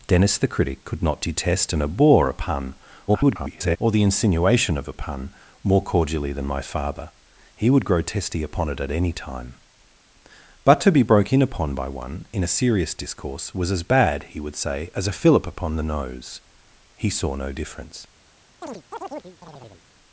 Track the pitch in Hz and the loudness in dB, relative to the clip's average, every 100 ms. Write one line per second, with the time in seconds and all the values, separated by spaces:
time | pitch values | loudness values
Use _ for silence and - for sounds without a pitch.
0 | - 90 101 - - - 69 69 - 85 | 4 4 4 2 -2 0 -2 -2 -8 -2
1 | 82 73 85 78 - 87 - 80 73 98 | -2 0 -4 -2 -2 0 0 -2 -2 4
2 | 151 113 67 - - 73 65 67 - - | 6 6 4 0 -4 -4 -6 -12 -20 -14
3 | - 104 143 - 69 - 87 82 113 107 | -2 2 2 0 -8 -4 -2 0 2 2
4 | 101 95 110 82 90 120 - 73 69 - | 2 2 2 4 4 2 2 -2 -4 -8
5 | - 69 67 - - _ 101 95 - 90 | -8 -6 -8 -14 -20 _ 2 2 4 0
6 | 78 78 71 69 69 69 - 78 71 71 | 0 -2 -4 -4 -4 -6 -4 -4 -4 -6
7 | 71 _ _ _ _ _ 110 135 104 87 | -14 _ _ _ _ _ 2 4 4 0
8 | 80 104 - 82 76 - 76 71 69 80 | 2 -4 -4 -6 -4 -2 -4 -4 -4 0
9 | 90 - - 64 62 65 _ _ _ _ | -2 -4 -10 -10 -12 -16 _ _ _ _
10 | _ _ - - - _ - 160 202 151 | _ _ -20 -20 -20 _ 4 6 6 4
11 | 110 107 98 135 135 - 76 67 67 67 | 6 6 6 4 2 0 -4 -4 -6 -8
12 | 62 78 - 101 85 - 127 107 80 - | -10 -10 -6 -4 -2 0 2 2 0 -6
13 | - - 73 69 - 92 87 92 82 131 | -10 -10 -10 -10 -8 -4 -2 -2 2 4
14 | 95 73 - 78 76 71 73 71 78 - | 4 0 -8 -10 -8 -6 -6 -6 -6 -6
15 | 95 - 165 120 - - 85 80 78 76 | -6 2 4 4 2 -6 -4 -2 -2 -4
16 | 65 64 - - _ _ _ _ _ _ | -6 -10 -14 -18 _ _ _ _ _ _
17 | 104 - 80 67 69 67 76 - 69 - | -4 -2 -4 -4 -6 -6 -10 -12 -16 -18
18 | - _ _ _ _ _ 320 208 _ 427 | -20 _ _ _ _ _ -14 -14 _ -14
19 | 370 285 185 180 170 143 117 92 _ _ | -12 -12 -14 -20 -20 -20 -20 -20 _ _
20 | _ | _